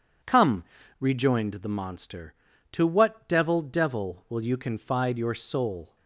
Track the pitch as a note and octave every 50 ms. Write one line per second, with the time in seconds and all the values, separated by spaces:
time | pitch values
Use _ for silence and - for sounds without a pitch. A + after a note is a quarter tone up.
0 | _ _ _ _ _ - - B3+ G#3+ D3 G#2+ F2+ - _ - - - - _ _
1 | C3+ C3+ C3+ B2 C3+ C3+ B2+ A#2 G#2+ G#2 G2 G2 F#2+ G#2+ G#2 G2+ F#2+ F#2 F2+ F2
2 | - - - F2+ E2 D#2 _ _ _ _ _ _ _ _ - - E3 E3+ E3 G3
3 | A3 G#3+ A3 - _ - E3+ E3 D#3+ D#3+ E3+ E3+ D#3 C3+ B2+ E3+ D#3+ D3+ B2+ A2
4 | G2 F#2 E2+ - _ _ A#2 A#2 A2+ A#2 B2+ B2+ - C3+ A2+ G#2+ - - C3 B2+
5 | B2+ B2+ B2+ A#2 A#2 A#2 A2+ - - - - C3+ B2+ A2 F#2+ F2 D#2+ _ _ _
6 | _